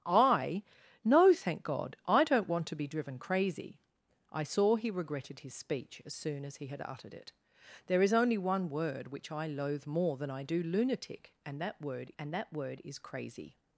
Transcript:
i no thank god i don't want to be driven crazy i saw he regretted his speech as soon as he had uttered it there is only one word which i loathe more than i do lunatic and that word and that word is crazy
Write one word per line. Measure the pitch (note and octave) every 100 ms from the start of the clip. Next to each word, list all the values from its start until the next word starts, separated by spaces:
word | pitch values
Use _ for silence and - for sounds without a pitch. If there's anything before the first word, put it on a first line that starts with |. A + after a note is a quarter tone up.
i | - F#3 C4 F3+ C#3+ F3+ - - - _
no | A3 D4 F#4+
thank | E4+ - D#3
god | - C#3 - - -
i | A3
don't | D#4 C4 F#3
want | E3+ D#3+
to |
be | D3+ D3
driven | D#3 C#3+ C3
crazy | - F#3+ G3 D#3 - - _ _ _ _ _
i | D#3
saw | D3 - G3+ A3+
he | A3+
regretted | F#3 D3+ C#3+ - C#3
his | C3+
speech | - - C#3+ - - -
as |
soon | - D#3 C#3+ C#3
as | -
he | C3+
had | C#3+
uttered | - C3 G#2
it | - - _ _ _ - - -
there | F#3
is | G3
only | A3+ A#3+ A3
one | F#3 F#3+ F3
word | C#3+ D#3+ C3 B2+
which | C#3 -
i | D3+ D#3+
loathe | C#3 C#3+ D3 D3
more | D#3 F3+ C3
than | C#3
i | C3+
do | C#3 E3
lunatic | E3 F#3 B3+ A#3 - - - _ D3+
and | C#3+
that | F#3 -
word | D3 B2 B2+ -
and | D3
that | F3 -
word | D3+ C3+ C3
is | C#3 C3+
crazy | - C3 A#2 - - _ _